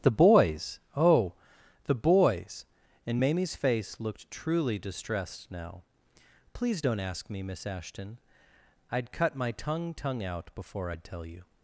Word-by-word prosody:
"The 135 - +7
boys! 135 - +6 0.2
oh, 150 - +5 0.5
the - - +2
boys!" 140 - +3 0.4
and 120 +1 -1
Mamie's 160 +6 +1
face 115 -7 -1
looked 110 -2 -8
truly 160 -10 -1
distressed 100 -1 -6
now. 85 +1 -11 0.7
"Please 235 -8 -2
don't 125 -8 0
ask 95 +1 -6
me, 100 -2 -6
Miss 95 -3 -9
Ashton. 100 +3 -9 0.7
I'd 125 0 -3
cut 165 -4 0
my 125 -3 -2
tongue 160 +7 -5
tongue 130 -7 -4
out 90 -3 -7
before 90 -3 -7
I'd 85 0 -9
tell 85 -2 -10
you!" 85 +2 -15
115 Hz, 145 wpm, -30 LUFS, 90-150 Hz, 0.7 s, The